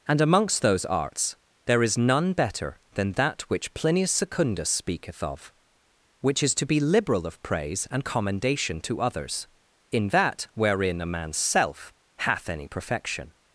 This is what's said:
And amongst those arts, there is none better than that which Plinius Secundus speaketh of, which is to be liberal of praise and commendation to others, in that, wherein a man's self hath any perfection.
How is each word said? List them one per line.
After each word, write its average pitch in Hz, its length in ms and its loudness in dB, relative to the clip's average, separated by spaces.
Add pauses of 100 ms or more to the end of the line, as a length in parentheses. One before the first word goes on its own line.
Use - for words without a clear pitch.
And 147 140 4
amongst 185 420 4
those 98 240 4
arts, - 500 -2 (300)
there 120 160 4
is 113 160 2
none 135 360 2
better 101 440 -2 (160)
than 98 180 0
that 135 300 -2
which - 320 -4
Plinius 175 380 0
Secundus 110 580 0
speaketh - 520 -4
of, 71 300 -8 (680)
which 135 220 2
is 135 140 2
to 147 100 0
be 151 140 2
liberal 147 460 2
of - 160 -8
praise 80 480 -4
and - 160 -4
commendation 101 760 -2
to - 200 -4
others, 87 480 -4 (420)
in 107 180 0
that, 170 460 0
wherein 98 460 2
a 85 60 -4
man's 82 300 -4
self - 560 -2 (260)
hath - 300 -2
any 76 200 -6
perfection. - 680 -6 (220)